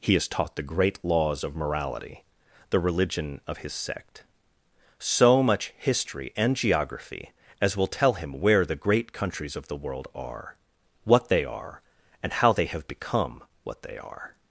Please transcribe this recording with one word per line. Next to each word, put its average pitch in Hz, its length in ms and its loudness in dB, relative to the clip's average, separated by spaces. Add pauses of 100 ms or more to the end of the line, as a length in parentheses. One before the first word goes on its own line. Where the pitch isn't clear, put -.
He 101 140 4
is 82 120 0
taught - 280 -4
the 78 80 -4
great 87 420 0
laws 78 380 2
of 76 120 -6
morality; 73 680 -4 (480)
the 98 80 2
religion 85 680 0
of 78 140 -8
his - 140 -10
sect; - 500 -10 (720)
so 127 460 6
much 113 340 0
history - 580 -4
and 120 200 2
geography 76 800 -2 (280)
as 101 160 2
will 95 100 2
tell 135 260 2
him 73 280 -8
where 101 240 4
the 76 160 -6
great 104 320 0
countries 78 420 -6
of 73 120 -10
the 73 100 -6
world 67 380 -8
are, 62 400 -10 (480)
what 120 260 6
they 82 160 4
are, - 380 -12 (400)
and - 100 -4
how 120 180 6
they 107 140 2
have - 220 -8
become 69 560 -4 (200)
what - 200 -10
they - 160 -12
are. - 340 -14 (160)